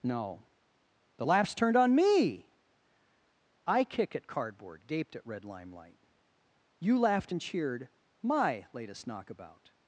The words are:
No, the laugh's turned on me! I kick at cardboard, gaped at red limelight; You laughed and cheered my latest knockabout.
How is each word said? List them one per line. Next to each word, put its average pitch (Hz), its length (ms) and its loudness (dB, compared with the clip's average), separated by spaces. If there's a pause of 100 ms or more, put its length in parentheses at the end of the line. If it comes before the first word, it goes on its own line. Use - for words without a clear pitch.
No, 113 440 -4 (680)
the 127 100 -4
laugh's 190 300 4
turned 233 220 2
on 254 180 6
me! 311 580 4 (1120)
I 233 180 2
kick - 300 -2
at 131 120 -6
cardboard, 101 600 -8
gaped 156 280 -6
at 113 120 -12
red 104 180 -10
limelight; 90 540 -16 (800)
You 233 200 2
laughed 202 340 2
and 175 100 -2
cheered 131 480 -4 (340)
my 214 500 0
latest 110 340 -12
knockabout. 90 640 -14 (180)